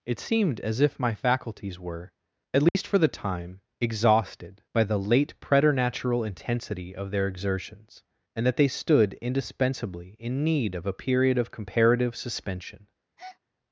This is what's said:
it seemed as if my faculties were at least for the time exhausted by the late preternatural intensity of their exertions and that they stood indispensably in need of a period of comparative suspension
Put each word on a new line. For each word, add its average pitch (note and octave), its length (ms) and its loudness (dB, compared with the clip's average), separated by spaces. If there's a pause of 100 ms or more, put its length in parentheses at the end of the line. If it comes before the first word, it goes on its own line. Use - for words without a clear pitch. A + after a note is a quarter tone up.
it A#2+ 140 -4
seemed G3+ 420 0
as A2 180 -4
if C#3+ 200 2
my A#2+ 140 0
faculties G#2+ 680 -2
were F2 320 -8 (420)
at C#3+ 100 4
least E3 240 2
for G3+ 100 0
the E3 100 6
time F2+ 540 -6 (180)
exhausted A2 840 2 (100)
by A2+ 100 4
the G2+ 160 2
late A#2 400 2
preternatural B2+ 840 2
intensity F#2 720 -6
of G2 160 -6
their G2 160 0
exertions F#2+ 760 -6 (320)
and A#2 100 -2
that B2 120 2
they C#3+ 100 4
stood A#2+ 540 2
indispensably A#2+ 960 -4
in B2+ 240 -4
need C#3+ 320 0
of F2 100 -6
a F#2+ 80 -2
period B2+ 440 2
of A#2+ 140 -2
comparative A#2 640 2
suspension - 760 -8 (840)